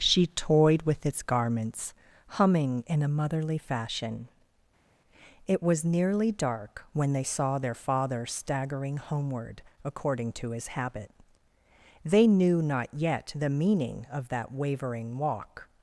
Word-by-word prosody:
She 180 -1 +7
toyed 155 -1 +5
with 155 -3 -1
its 145 -1 -1
garments, 115 -2 -1 0.3
humming 150 -11 +3
in 155 -3 +1
a - - 0
motherly 155 +2 -1
fashion. 115 -3 -5 1.2
It 190 -3 +1
was 170 -1 +2
nearly 190 +6 +2
dark 115 - -4
when 145 -2 +1
they 135 -1 0
saw 135 0 0
their 130 -3 -2
father 130 -1 -2
staggering 140 +1 -4
homeward 140 -5 -6 0.2
according 135 -5 -3
to 120 - -7
his 115 +1 -6
habit. 125 -6 -7 0.9
They 210 +8 +7
knew 180 -5 +6
not 140 -6 -1
yet 160 +3 -2
the 150 0 -1
meaning 145 - +1
of 140 -4 -7
that 120 -1 -5
wavering 130 -4 -4
walk. 150 +1 -5
140 Hz, 135 wpm, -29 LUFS, 125-155 Hz, 1.2 s, She